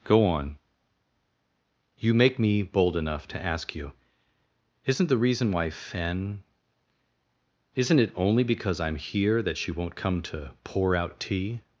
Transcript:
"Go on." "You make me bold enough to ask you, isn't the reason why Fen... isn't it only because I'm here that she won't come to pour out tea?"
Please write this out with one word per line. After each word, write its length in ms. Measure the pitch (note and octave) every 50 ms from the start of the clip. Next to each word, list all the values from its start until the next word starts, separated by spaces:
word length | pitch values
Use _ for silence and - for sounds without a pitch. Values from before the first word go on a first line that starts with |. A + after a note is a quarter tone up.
| _
"Go 220 | - G#2+ A2 A2
on." 320 | F2+ E2 D2+ C#2+ C#2+ D2 - _ _ _ _ _ _ _ _ _ _ _ _ _ _ _ _ _ _ _ _ _ _ _ _ _ _ _
"You 160 | _ A2+ A2+ A2+
make 260 | A#2 B2 C3 C3 -
me 240 | A2+ G#2+ G#2 G#2 G2
bold 340 | F2 - G2 F2+ F2+ D#2+
enough 300 | E2+ D#2 D#2 D2+ D2 - -
to 120 | - - F#2
ask 320 | F2 E2 E2 - - -
you, 180 | E2 C#2+ C#2+ - _ _ _ _ _ _ _ _ _ _ _ _ _ _ _ _ _ _
isn't 220 | C3+ C3 - F#3
the 100 | D3 C3+
reason 340 | A2+ A#2+ B2+ B2 - B2+ G#2+
why 180 | F#2 E2+ E2 D#2+
Fen... 720 | D#2+ - - - - F#2 E2+ E2+ F2+ F#2 F#2+ G2+ G2+ G2+ - _ _ _ _ _ _ _ _ _ _ _ _ _ _ _ _ _ _ _ _ _ _ _ _ _ _
isn't 240 | B2+ B2+ - E3+ C#3
it 120 | A2+ G2 -
only 280 | F#2 F2+ G2+ A2 A#2+ B2+
because 360 | A#2 A#2 - - G#2 F2 D#2+
I'm 160 | E2 D#2+ D#2+
here 460 | D2+ - - - G2+ G2+ G#2 A2 A#2
that 160 | G#2+ F2+ D#2
she 140 | - - -
won't 240 | E2+ F2 F2 E2+ -
come 260 | - - G2 F#2 F2 D#2+
to 280 | - - D#2 C#2+ C#2 - _ _
pour 320 | - - G2 F#2+ F#2 F2+
out 240 | F2 F2 E2+ - _
tea?" 420 | - - G#2 F#2 F#2 G#2 A#2 A2 _ _ _ _